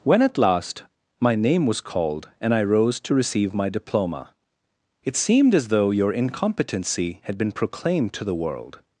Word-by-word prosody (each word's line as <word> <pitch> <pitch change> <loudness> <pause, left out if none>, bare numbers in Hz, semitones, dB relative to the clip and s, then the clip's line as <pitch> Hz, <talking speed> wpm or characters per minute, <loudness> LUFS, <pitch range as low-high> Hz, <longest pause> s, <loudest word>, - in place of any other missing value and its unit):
When 210 - +5
at 265 -1 +2
last 90 -2 +1 0.4
my 120 -1 +3
name 150 +10 +2
was 110 0 -1
called 75 -2 -4
and 115 +1 0
I 110 -2 +2
rose 110 +4 +2
to - - -2
receive 110 -7 +1
my 100 -2 -1
diploma 95 -4 -4 0.7
it 130 0 -4
seemed 250 - +5
as 135 -11 +1
though 105 -2 +3
your 100 0 +1
incompetency 120 - -2
had 100 - -7
been 105 0 -1
proclaimed 165 - -2
to - - -7
the 95 -4 -3
world... 85 -1 -7
110 Hz, 175 wpm, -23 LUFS, 100-135 Hz, 0.7 s, When